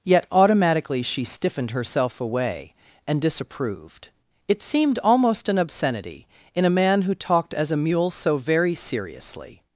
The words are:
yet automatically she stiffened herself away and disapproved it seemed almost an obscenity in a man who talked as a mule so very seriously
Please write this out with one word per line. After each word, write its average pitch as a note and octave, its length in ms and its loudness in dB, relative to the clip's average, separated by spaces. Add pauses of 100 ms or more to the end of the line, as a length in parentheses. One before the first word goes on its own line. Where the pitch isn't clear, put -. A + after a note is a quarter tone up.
yet F3+ 280 4
automatically F3+ 680 4
she B2+ 220 -4
stiffened B2 480 -4
herself B2+ 480 -2
away A2+ 540 -4 (320)
and D3+ 160 0
disapproved B2 880 -6 (380)
it G#3 140 0
seemed D4 380 0
almost A#3+ 480 2
an G3 100 0
obscenity A#2+ 680 -4 (260)
in F3+ 120 0
a F3+ 40 4
man F#3+ 340 2
who F#3+ 120 0
talked - 380 0
as D3+ 180 -2
a D#3 60 0
mule E3+ 340 0
so D3+ 260 -2
very D#3+ 380 0
seriously D#2 840 -10 (140)